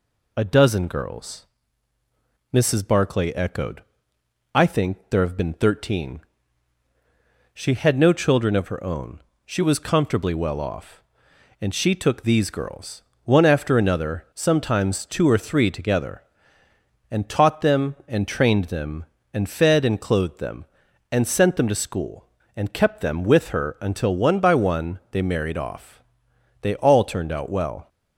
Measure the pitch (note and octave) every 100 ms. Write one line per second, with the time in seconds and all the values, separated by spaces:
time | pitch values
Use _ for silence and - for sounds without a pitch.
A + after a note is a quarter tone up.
0 | _ _ _ - G#2 C3+ C3+ G#2+ F2 D2+
1 | B1 G#1 - - _ _ _ _ _ _
2 | _ _ _ _ _ B2 A#2+ A2 G2 G2+
3 | G2 - E2+ D#2 F2+ - B1+ - _ _
4 | _ _ _ _ _ C#3 E3+ - F#2 F#2+
5 | _ G2+ F2+ F2+ E2+ E2 G#2+ G#2 - F#2+
6 | C#2 B1+ _ _ _ _ _ _ _ _
7 | _ _ _ _ _ - - B2+ D#3+ C3
8 | E3 E3 - C3 A2+ G2+ F2+ G2+ F#2+ D#2
9 | A#1 - _ _ - - D#3+ C#3+ - D#3+
10 | D3 A2 F2+ E2 E2 D2 C#2 G#1+ - -
11 | _ _ _ _ _ _ A#2+ - F3+ F#3
12 | D3+ B2 A2+ A2+ G2 - A#1 - - -
13 | _ _ - C#3 E3 C#3+ - B2 G2 F2
14 | D#2 E2 _ - - D#3+ - G#2+ G2 G2
15 | - - E3 A2 - D3+ G#2 - G#2 F#2+
16 | C2 G1+ _ _ _ _ _ _ _ _
17 | _ A2 G#2 - D#3 - D#3 C#3 C#3 C#3
18 | - G#2+ G2+ - B2 G#2 F2 E2 D2+ D#2
19 | - _ _ G#2+ G2+ - D#3+ D#3 C3 G#2
20 | - G#2 F2+ - C2 A1+ D#2 _ _ _
21 | _ B2 A#2 - F3+ F3 A#2 G#2 - G2
22 | B1+ G1+ _ _ _ - G2+ - G#3 -
23 | E2 D#2+ F#2 D#3+ - E2+ D2 - G2 G2
24 | A2 F2+ B2+ F#3+ F#3 D#3 G2 D#2+ E2 F#2
25 | _ F#2+ F#2 E2+ D#2 E2 B1+ - - _
26 | _ _ _ _ _ _ G#2 G#2 C3+ C3+
27 | G#2 F#2+ D#2+ D#2 C#2 F#2+ D2+ G#1+ - _
28 | _